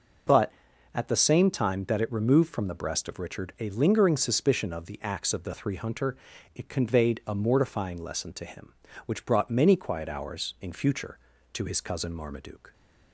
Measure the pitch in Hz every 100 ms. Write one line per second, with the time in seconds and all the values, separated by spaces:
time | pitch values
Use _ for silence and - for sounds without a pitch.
0 | _ _ - 135 110 _ _ _ _ -
1 | - 120 - 160 190 - 101 95 95 107
2 | 113 113 110 147 165 - 98 87 82 80
3 | - - 90 - 92 - 107 101 156 214
4 | 190 147 - - - 123 95 82 85 101
5 | 107 95 - 95 90 85 107 92 110 113
6 | 135 - - - - - - - 113 123
7 | 117 110 - 101 110 131 127 110 92 87
8 | 82 - 85 - 85 - - _ - -
9 | - 110 - 110 - 117 165 190 - 85
10 | 78 73 71 - - - 90 - 139 139
11 | - - _ _ _ - 98 - - 87
12 | 87 82 76 69 - - - _ _ _
13 | _